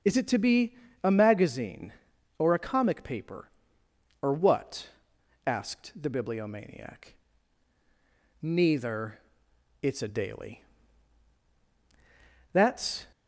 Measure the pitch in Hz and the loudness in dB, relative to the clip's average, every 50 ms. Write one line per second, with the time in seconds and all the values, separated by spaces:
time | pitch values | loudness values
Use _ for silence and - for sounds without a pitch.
0 | _ 202 190 262 247 - 247 220 196 247 240 240 240 226 _ - - - _ _ | _ 2 0 0 0 2 0 2 4 4 4 4 2 0 _ -16 -20 -20 _ _
1 | - 190 196 196 214 226 226 180 185 156 117 127 117 95 80 - - - - - | 0 2 4 6 6 6 6 6 2 0 0 -4 -6 -6 -8 -12 -14 -16 -16 -20
2 | _ _ _ _ _ _ _ _ 156 165 175 165 - - - 262 254 208 160 - | _ _ _ _ _ _ _ _ 2 2 2 2 -2 -2 0 0 2 0 0 -2
3 | - - 131 101 - - 98 - - _ _ _ _ _ _ _ _ _ _ _ | -6 -10 -10 -10 -8 -12 -16 -16 -16 _ _ _ _ _ _ _ _ _ _ _
4 | _ _ _ _ - 139 139 160 180 196 135 - - - - - - - - _ | _ _ _ _ -2 -2 0 4 6 6 4 4 0 -12 -16 -16 -16 -18 -20 _
5 | _ _ _ _ _ _ _ _ _ 143 120 104 - - - _ - - - 180 | _ _ _ _ _ _ _ _ _ -4 -2 -2 -6 -10 -14 _ -18 -20 -16 -8
6 | 143 147 120 131 113 120 117 110 107 107 104 104 - - - - - - - - | -8 -6 -4 -4 -6 -4 -6 -6 -8 -10 -10 -12 -14 -16 -16 -16 -16 -16 -18 -18
7 | - - - _ _ _ _ _ _ _ _ _ _ _ _ _ _ _ _ _ | -20 -20 -20 _ _ _ _ _ _ _ _ _ _ _ _ _ _ _ _ _
8 | _ _ _ _ _ _ _ _ 151 160 165 175 175 165 151 135 120 117 110 107 | _ _ _ _ _ _ _ _ -6 -2 2 2 4 4 2 2 -2 -4 -4 -4
9 | 110 107 104 - _ _ _ _ _ _ _ _ _ _ _ _ - 139 135 - | -6 -8 -10 -16 _ _ _ _ _ _ _ _ _ _ _ _ -4 -4 -4 -4
10 | 120 104 104 113 98 98 - - - - 113 - _ _ _ _ _ _ _ _ | -8 -6 -4 -6 -6 -6 -8 -12 -14 -16 -16 -18 _ _ _ _ _ _ _ _
11 | _ _ _ _ _ _ _ _ _ _ _ _ _ _ _ _ _ _ _ _ | _ _ _ _ _ _ _ _ _ _ _ _ _ _ _ _ _ _ _ _
12 | _ _ _ _ - - _ _ _ _ - 180 202 247 277 - - - - - | _ _ _ _ -20 -20 _ _ _ _ 4 4 4 4 2 -4 -8 -8 -8 -10
13 | - - _ _ _ | -14 -18 _ _ _